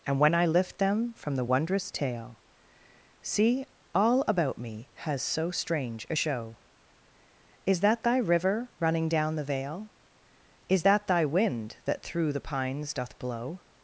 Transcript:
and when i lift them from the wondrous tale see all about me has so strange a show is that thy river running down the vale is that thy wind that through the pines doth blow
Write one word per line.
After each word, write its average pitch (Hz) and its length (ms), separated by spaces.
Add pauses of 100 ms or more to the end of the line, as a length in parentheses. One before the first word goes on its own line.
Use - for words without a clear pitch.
and 139 140
when 151 140
i 175 120
lift 170 340
them 214 360
from 139 200
the 127 100
wondrous 156 460
tale 120 480 (840)
see 240 440 (280)
all 233 340
about 170 300
me 113 360
has 143 280
so 165 280
strange 131 580
a 151 80
show 120 440 (1080)
is 185 140
that 208 240
thy 240 140
river 190 520 (100)
running 165 300
down 156 240
the 156 100
vale 147 460 (800)
is 185 140
that 196 260
thy 175 180
wind 139 600
that - 180
through 160 300
the 135 80
pines 139 520
doth - 240
blow 127 440 (220)